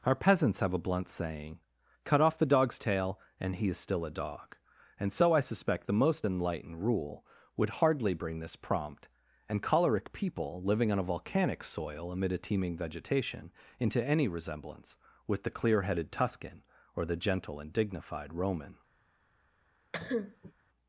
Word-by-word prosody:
Our 130 +2 +4
peasants 150 - +5
have 95 - +2
a 90 - +1
blunt 90 0 -2
saying: 80 -1 -4 0.5
Cut 145 0 +5
off 160 0 +5
the 160 -3 +3
dog's 130 -3 +5
tail 95 -3 0 0.2
and 95 0 -3
he 105 -1 +1
is 90 - -2
still 85 - -1
a 80 - -5
dog; - - -8 0.4
and 100 0 -1
so 170 -1 +6
I 155 - +7
suspect 130 - -1
the 100 +2 +2
most 155 -3 +3
enlightened 90 -2 -2
rule 95 -12 -1 0.3
would - - 0
hardly 140 - +4
bring 80 -1 -5
this 80 0 -6
prompt 75 -1 -4 0.4
and 105 -1 -1
choleric 170 - +3
people, 165 - -4
living 105 +2 +3
on 100 - +2
a 90 0 -3
volcanic 85 - 0
soil 85 +4 -6
amid 95 0 -1
a 90 - -1
teeming 90 -3 -2
vegetation, 85 - -3 0.3
into 120 - +2
any 145 +1 +3
resemblance 80 -4 -8 0.3
with - - -1
the - - -2
clear 110 -3 +3
headed 90 -5 -2
Tuscan - - -3 0.3
or 85 - -1
the 85 +1 -2
gentle 95 -5 -2
and 75 +1 -12
dignified 85 -8 -3
Roman." 90 -4 -3
95 Hz, 160 wpm, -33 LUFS, 85-120 Hz, 0.5 s, I